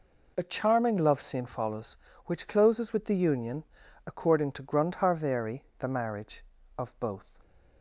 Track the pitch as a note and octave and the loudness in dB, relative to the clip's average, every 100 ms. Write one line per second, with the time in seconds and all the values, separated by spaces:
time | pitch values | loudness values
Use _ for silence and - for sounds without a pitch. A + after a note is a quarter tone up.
0 | _ _ _ - F3 - G#3+ A3+ A#3 G#3 | _ _ _ -8 -4 0 2 4 4 4
1 | D3+ C#3+ - C3 B2 - A2 G#2+ A2+ - | 4 4 0 -2 -6 -4 -4 -4 -10 -16
2 | - - - E3+ - G#3 A3 A3+ A3+ G#3+ | -20 -20 -6 -6 0 6 6 4 -4 -4
3 | - G3 F3 C3 A#2 C#3 - _ - - | -2 2 2 0 -4 -8 -12 _ -20 -18
4 | - - E3+ D#3 C#3+ C3+ C3 D3+ E3 F3+ | -16 -4 2 2 2 -4 0 0 0 0
5 | F#3 E3 D3+ B2 A2 B2 _ _ B2+ C3 | 0 0 -2 -2 -2 -8 _ _ -4 -4
6 | A2+ G#2 G#2+ - - _ - - B2 _ | -4 -6 -10 -16 -18 _ -16 -10 -10 _
7 | A#2 G2 - - _ _ _ _ | -6 -6 -12 -20 _ _ _ _